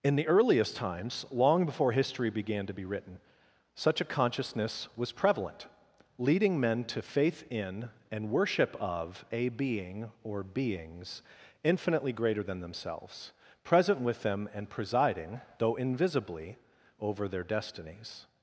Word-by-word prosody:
In 140 0 +4
the 150 +2 +2
earliest 180 - +6
times, 115 +2 -5
long 135 +8 +5
before 140 -5 +2
history 130 -3 +1
began 105 -1 -3
to 100 - -7
be 100 0 -9
written, 95 -1 -7 0.6
such - - +2
a - - 0
consciousness 120 -3 -1
was 120 +1 -3
prevalent, 120 - +1 0.5
leading 165 +8 +4
men 120 -1 +1
to 115 - -5
faith 155 +2 +1
in 105 +1 -5 0.2
and 110 0 -5
worship - - +3
of 85 +1 -5
a 120 +2 0
Being 110 -4 -4
or 105 -2 -5
Beings 95 -5 -5 0.4
infinitely 160 -5 +2
greater 115 -2 +1
than 95 -3 -6
themselves, 85 -1 -9 0.3
present 185 +4 +5
with 120 -1 -2
them 105 -1 -1
and 105 -1 -8
presiding, 105 +10 0 0.2
though 115 0 +3
invisibly, 130 - -1 0.4
over 105 -1 -2
their 95 -2 -4
destinies. 110 0 -7
115 Hz, 135 wpm, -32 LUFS, 100-130 Hz, 0.6 s, earliest